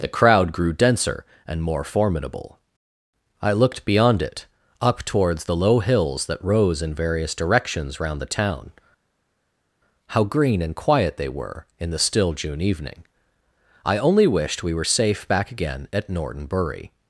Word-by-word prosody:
The - - -2
crowd 110 -7 +5
grew 85 0 -1
denser 120 +7 +2 0.2
and 80 +1 -5
more 80 -3 -3
formidable. 85 -11 -3 0.8
I 105 - +1
looked 125 +5 +2
beyond 110 0 +4
it, - - -8 0.3
up - - +1
towards 85 -5 0
the 85 - -2
low 100 +8 +4
hills 115 - +1
that - - -6
rose 95 -5 +2
in 80 -2 -5
various 80 0 -3
directions 70 -4 -1
round 75 -2 -4
the 65 - -7
town; - - -3 1.3
how 110 - +1
green 115 - +1
and 80 -1 -5
quiet - - +1
they 70 - -4
were, 65 - -10
in 85 - -7
the 80 - -5
still 95 -3 +3
June 75 +1 -7
evening! 95 -9 -4 0.8
I 95 +2 +1
only 190 - +5
wished 75 - -1
we 85 -2 -2
were 80 -1 -3
safe 105 -1 +2
back 100 0 0
again 75 - -7
at 105 +1 -3
Norton 75 -6 -7
Bury. 90 -4 -4
90 Hz, 160 wpm, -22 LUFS, 80-105 Hz, 1.3 s, crowd